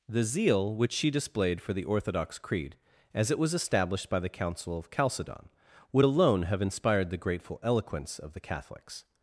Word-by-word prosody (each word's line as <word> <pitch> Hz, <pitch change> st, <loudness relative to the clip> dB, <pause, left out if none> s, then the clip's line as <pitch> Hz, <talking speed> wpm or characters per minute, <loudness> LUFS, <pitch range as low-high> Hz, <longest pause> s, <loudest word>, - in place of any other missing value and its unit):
The 115 Hz, 0 st, +1 dB
zeal 110 Hz, -, +2 dB
which 120 Hz, +2 st, +2 dB
she 150 Hz, +6 st, +2 dB
displayed 105 Hz, -, 0 dB
for 100 Hz, -, -4 dB
the 95 Hz, -1 st, -4 dB
orthodox 100 Hz, -4 st, -2 dB
creed, -, -, -4 dB, 0.4 s
as 110 Hz, +2 st, +1 dB
it -, -, +1 dB
was 160 Hz, +1 st, +2 dB
established 95 Hz, -, 0 dB
by 95 Hz, -, +1 dB
the 90 Hz, 0 st, -4 dB
council 85 Hz, -1 st, -5 dB
of 85 Hz, 0 st, -10 dB
Chalcedon, -, -, -2 dB, 0.4 s
would 135 Hz, +1 st, +7 dB
alone 140 Hz, -, +6 dB
have 100 Hz, +3 st, -1 dB
inspired 100 Hz, -1 st, +1 dB
the 90 Hz, -, -3 dB
grateful 90 Hz, 0 st, -5 dB
eloquence 115 Hz, -2 st, -1 dB
of 75 Hz, 0 st, -13 dB
the -, -, -12 dB
Catholics. -, -, -10 dB
100 Hz, 180 wpm, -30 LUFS, 90-120 Hz, 0.4 s, would